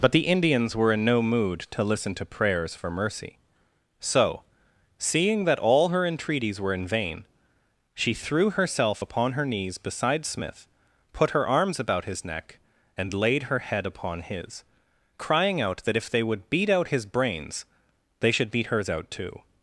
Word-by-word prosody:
But 130 - +6
the 160 0 +5
Indians 150 -11 +3
were 110 0 +4
in 110 0 +1
no 120 0 +5
mood 115 -7 0
to 110 - -2
listen 105 -2 -2
to - - -7
prayers 90 -7 -1
for 90 - -7
mercy. 100 +5 -5 0.6
So - - +2 0.6
seeing 200 +5 +2
that 165 - +4
all 155 +7 +5
her 180 0 +1
entreaties 140 - -2
were 95 0 -1
in 90 0 -6
vain 100 -5 -2 0.7
she 120 - +1
threw 170 - +1
herself 175 - +1
upon 120 +3 -1
her 145 +2 -1
knees 95 -6 -4
beside 145 +10 -1
Smith, - - -6 0.4
put - - +2
her - - +2
arms - - +2
about - - -1
his - - -6
neck, - - -9 0.4
and 95 +1 -3
laid 115 +8 +2
her 130 -2 0
head 105 -5 -3
upon 85 -2 -7
his, 85 - -10 0.5
crying 180 +3 +2
out 95 -9 -2
that 110 0 +1
if 115 - -2
they 120 -2 +2
would 110 -4 -4
beat 185 +8 +2
out 175 -6 +3
his 120 -6 0
brains 100 - -2 0.6
they 115 - +5
should 115 -2 +1
beat 120 -1 0
hers 110 -5 -1
out - - -4
too. - - -9
115 Hz, 175 wpm, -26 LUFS, 100-150 Hz, 0.7 s, But